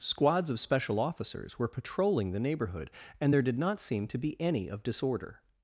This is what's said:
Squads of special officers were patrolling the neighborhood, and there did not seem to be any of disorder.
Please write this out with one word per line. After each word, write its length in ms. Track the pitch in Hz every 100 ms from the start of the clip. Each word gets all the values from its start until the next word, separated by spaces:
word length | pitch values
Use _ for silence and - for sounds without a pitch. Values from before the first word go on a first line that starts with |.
Squads 460 | - - 143 175 165
of 100 | 113
special 400 | - 135 - 104
officers 600 | 139 - - - - -
were 80 | 117
patrolling 640 | - - - 196 165 95
the 80 | 98
neighborhood, 500 | 127 156 98 85 - - - -
and 160 | 143
there 80 | 143
did 160 | 131 123
not 240 | 175 208
seem 260 | - 107 107
to 100 | 127
be 220 | 147 -
any 300 | 170 139 90
of 120 | 104
disorder. 600 | 120 - 135 123 - - _ _